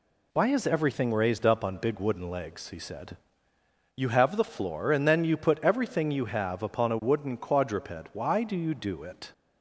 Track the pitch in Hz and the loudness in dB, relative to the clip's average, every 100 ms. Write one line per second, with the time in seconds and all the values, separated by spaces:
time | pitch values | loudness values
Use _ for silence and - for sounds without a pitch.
0 | _ _ _ 147 220 277 139 151 151 - | _ _ _ 0 2 2 2 2 2 2
1 | 123 110 113 110 113 110 98 90 113 101 | 0 4 2 4 4 4 0 -2 -4 0
2 | 104 92 87 90 82 - - 85 - 76 | -2 -2 -4 -6 -8 -12 -14 -14 -12 -12
3 | - 87 _ _ _ _ _ _ _ - | -14 -18 _ _ _ _ _ _ _ -4
4 | 131 123 135 208 - - 92 78 107 147 | 2 4 4 4 -4 -2 -4 -2 0 2
5 | 147 160 165 156 - 147 156 226 240 180 | 4 4 2 2 2 4 4 2 -2 -2
6 | 156 139 110 117 92 92 107 - 117 113 | -2 -2 -2 -2 -2 -4 -6 -2 0 0
7 | 110 147 143 120 - 143 127 101 - 82 | 0 0 -2 -8 0 0 2 -2 -6 -12
8 | 78 101 127 190 226 185 160 135 101 82 | -12 -6 -2 -2 -2 -4 -4 -4 -6 -6
9 | 80 - - _ _ _ | -10 -14 -18 _ _ _